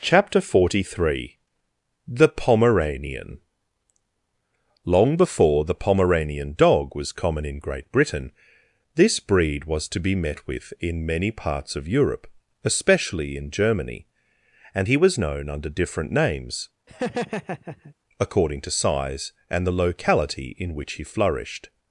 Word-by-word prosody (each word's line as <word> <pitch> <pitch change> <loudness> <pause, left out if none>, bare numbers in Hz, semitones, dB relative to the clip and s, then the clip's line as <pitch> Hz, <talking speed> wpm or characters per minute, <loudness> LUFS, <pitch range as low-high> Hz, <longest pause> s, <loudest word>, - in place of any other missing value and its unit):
CHAPTER 200 +3 +5
forty 95 - +2
three 60 -3 -2 0.7
THE 155 +6 +6
POMERANIAN 80 - +1 1.5
Long 90 - +4
before 75 - +4
the - - -3
Pomeranian 80 -7 +1
dog 70 -2 +5
was 70 -1 -5
common 75 -3 -3
in 70 0 -8
Great - - -9
Britain, 65 - +1 0.6
this 195 +7 +5
breed 80 -7 +1
was 80 -1 -3
to - - -4
be 95 0 0
met 80 -6 -5
with - - -9
in 85 -1 -5
many 80 +5 -1
parts 80 - -6
of - - -8
Europe, - - +1 0.4
especially 85 - +2
in 70 +1 -11
Germany; 100 - -1 0.7
and 95 0 -1
he 130 - +4
was 190 +6 +5
known 70 0 -4
under 75 +2 -7
different 75 - -4
names, 65 -5 -1 1.5
according 75 -3 0
to - - -9
size 70 -1 -1 0.2
and 90 +1 -2
the 90 0 0
locality 75 -6 0
in 90 -3 -7
which 75 -2 -8
he - - -10
flourished. - - -3
80 Hz, 130 wpm, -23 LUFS, 70-100 Hz, 1.5 s, THE